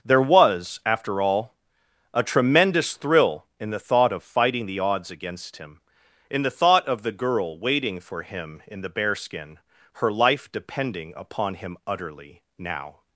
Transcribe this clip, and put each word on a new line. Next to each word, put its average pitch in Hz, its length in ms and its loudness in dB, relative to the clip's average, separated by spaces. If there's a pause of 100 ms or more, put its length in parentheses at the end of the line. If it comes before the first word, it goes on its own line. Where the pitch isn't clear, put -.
There 131 180 6
was, 131 640 4
after 107 360 -2
all, 98 320 0 (600)
a 120 100 0
tremendous 156 720 2
thrill 139 500 2 (140)
in 107 100 -8
the 107 100 -6
thought 123 320 2
of 90 120 -6
fighting 123 420 -2
the 95 140 -8
odds 95 320 -2
against 87 460 -12
him, 78 240 -18 (480)
in 139 120 -4
the 135 100 -4
thought 180 360 2
of 117 160 -4
the 113 80 -4
girl 98 480 -4
waiting 120 400 -4
for 85 240 -12
him 80 440 -12
in 98 140 -14
the 95 80 -10
bearskin, 90 680 -6 (360)
her 113 160 0
life 120 400 2
depending 95 640 -8
upon 98 400 -6
him 90 300 -12
utterly 78 560 -10 (160)
now. 73 440 -10 (140)